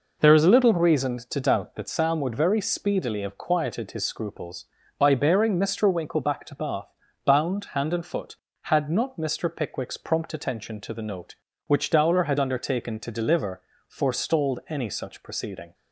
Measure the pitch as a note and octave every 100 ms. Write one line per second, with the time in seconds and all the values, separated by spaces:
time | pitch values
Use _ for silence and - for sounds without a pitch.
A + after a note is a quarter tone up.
0 | _ _ D3+ D#3 D#3+ B3 A#3 F3 E3+ D3
1 | C3 B2 - C#3 C3+ A2+ F#2 - - -
2 | D#3+ E3 C3+ A2+ E3 A3 - - G3+ G3+
3 | C3 G#2+ G2 - - F3 C3+ A#2 G#2+ A2
4 | - - G#2+ - F2 - - _ _ _
5 | C#3+ C3+ D3 F#3+ A3 F3+ F#3+ - G#3 F3
6 | D#3 D#3 C#3+ C#3 - D3 D3+ G2+ - _
7 | _ _ - C#3 E3 G3 - C#3 D3+ E3+
8 | E3 A2+ - - _ _ - D#3 C#3+ F3+
9 | C4 - D#3 - E3 - C#3+ - - -
10 | - D#3+ D#3+ D3+ - A#2 - G#2+ - A#2
11 | G#2+ F#2+ - - _ _ _ C#3+ - D#3
12 | D#3+ F3+ D3 C#3 C3+ B2+ - B2+ A#2 A2
13 | - A2+ A2+ D#3+ G#2 F#2 _ _ _ -
14 | C3+ - - D#3+ C#3 B2 - D3 A2+ -
15 | F#2+ - - - A2 F2+ E2+ _ _